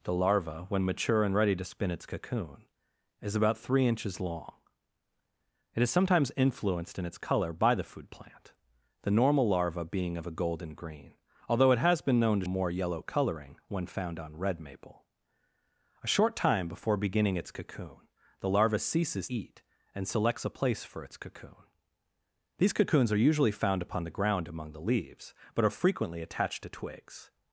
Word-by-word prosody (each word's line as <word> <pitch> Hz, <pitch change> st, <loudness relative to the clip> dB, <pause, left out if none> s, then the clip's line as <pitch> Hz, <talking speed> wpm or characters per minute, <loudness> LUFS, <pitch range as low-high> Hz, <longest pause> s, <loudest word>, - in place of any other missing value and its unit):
The 90 Hz, -, -2 dB
larva, 90 Hz, -3 st, +1 dB
when 95 Hz, -2 st, 0 dB
mature 105 Hz, +4 st, +2 dB
and 100 Hz, -2 st, 0 dB
ready 105 Hz, -2 st, +4 dB
to 95 Hz, -, -6 dB
spin 90 Hz, +1 st, -4 dB
its 85 Hz, -, -7 dB
cocoon, -, -, -7 dB, 0.6 s
is 105 Hz, +1 st, -4 dB
about 110 Hz, +1 st, +3 dB
three 130 Hz, +3 st, +2 dB
inches 110 Hz, -5 st, -1 dB
long. 85 Hz, -3 st, -6 dB, 1.2 s
It 120 Hz, -, +3 dB
is 120 Hz, -, +2 dB
sometimes 175 Hz, -5 st, +4 dB
influenced 105 Hz, -10 st, 0 dB
in 90 Hz, -, -3 dB
its 85 Hz, -, -9 dB
color 85 Hz, -, 0 dB
by 80 Hz, -, +4 dB
the -, -, -3 dB
food -, -, -16 dB
plant; -, -, -20 dB, 0.5 s
the 100 Hz, -, 0 dB
normal 130 Hz, +4 st, +5 dB
larva 90 Hz, -3 st, 0 dB
being 85 Hz, 0 st, -3 dB
of 85 Hz, -, -8 dB
a 85 Hz, -, -7 dB
golden 85 Hz, -1 st, -4 dB
green, 75 Hz, -3 st, -13 dB, 0.3 s
although 130 Hz, +3 st, +6 dB
it 125 Hz, -, +6 dB
has 170 Hz, +5 st, +3 dB
been 130 Hz, -3 st, +3 dB
known 110 Hz, -3 st, +3 dB
to 95 Hz, -, -4 dB
more 95 Hz, 0 st, -1 dB
yellow 90 Hz, -2 st, -3 dB
coloring 80 Hz, -, -3 dB
when 95 Hz, -3 st, -4 dB
found 85 Hz, -3 st, -6 dB
on 75 Hz, -1 st, -11 dB
red 90 Hz, -1 st, -2 dB
maple. 70 Hz, -3 st, -17 dB, 1.0 s
A -, -, -9 dB
short -, -, +4 dB
time 90 Hz, -2 st, +2 dB
before 105 Hz, +6 st, -1 dB
beginning 100 Hz, -1 st, +1 dB
its 85 Hz, -, -5 dB
cocoon -, -, -12 dB, 0.3 s
the 95 Hz, -, -1 dB
larva 105 Hz, +2 st, +4 dB
ceases 165 Hz, +5 st, -1 dB
eat 115 Hz, -5 st, -7 dB, 0.3 s
and 95 Hz, -1 st, -5 dB
selects 115 Hz, +3 st, 0 dB
a -, -, -2 dB
place -, -, -1 dB
for -, -, -11 dB
its -, -, -14 dB
cocoon. -, -, -15 dB, 0.9 s
These 195 Hz, +3 st, +4 dB
cocoons 150 Hz, -, +3 dB
are 105 Hz, +6 st, +5 dB
usually 150 Hz, -8 st, +4 dB
found 95 Hz, -3 st, 0 dB
upon 85 Hz, 0 st, -4 dB
the 85 Hz, -, -9 dB
ground 100 Hz, -4 st, 0 dB
among 80 Hz, -2 st, -10 dB
the 75 Hz, -, -13 dB
leaves, 115 Hz, +4 st, -3 dB, 0.2 s
but -, -, +2 dB
are -, -, +1 dB
frequently 85 Hz, 0 st, +1 dB
attached 80 Hz, -, -3 dB
to -, -, -10 dB
twigs. -, -, -12 dB
95 Hz, 180 wpm, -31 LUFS, 85-115 Hz, 1.2 s, although